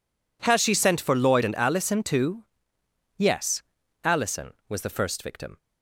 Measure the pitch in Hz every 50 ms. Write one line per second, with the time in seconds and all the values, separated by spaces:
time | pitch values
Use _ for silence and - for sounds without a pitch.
0 | _ _ _ _ _ _ _ _ - 240 233 226 - - 202 - - 196 175 -
1 | - - 135 127 123 135 131 123 120 104 107 - 120 127 156 185 - - 208 214
2 | 214 - 151 127 127 156 196 233 - _ _ _ _ _ _ _ _ _ _ _
3 | _ _ _ - 196 190 107 - - - - - _ _ _ _ _ _ _ _
4 | - 160 175 156 113 - - - 71 65 - _ _ _ 107 95 - 104 - -
5 | 104 87 - - - - - - - 52 50 _ _ _ _ _